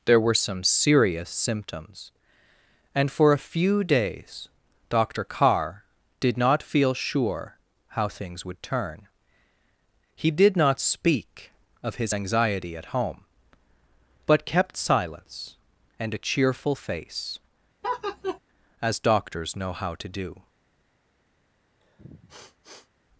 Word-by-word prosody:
There 120 -1 +8
were 115 +1 +3
some 100 -4 +1
serious 90 - +5
symptoms, 105 -9 -5 0.8
and 140 0 +2
for 150 0 +6
a 140 -1 -1
few 195 +4 +1
days 145 - -1 0.4
Doctor 115 -1 +1
Carr - - +1 0.3
did 125 -1 +1
not 130 +5 +3
feel 140 -4 +2
sure 130 -2 -2 0.3
how 105 -1 -1
things 90 -3 -10
would 90 -1 -12
turn. - - -5 1.1
He 160 - +1
did 195 +4 +5
not 140 -5 +4
speak 155 - 0 0.3
of - - -5
his 110 -3 -1
anxiety 100 -4 -1
at 80 - -12
home, - - -4 1.0
but - - +4
kept - - 0
silence - - -2 0.4
and 110 -1 -4
a - - -5
cheerful 135 +1 0
face, - - -7 1.4
as 115 -3 0
doctors 95 -6 0
know 95 -1 -5
how 90 -2 -6
to 105 - -11
do. 90 -3 -9
115 Hz, 110 wpm, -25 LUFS, 95-140 Hz, 1.4 s, There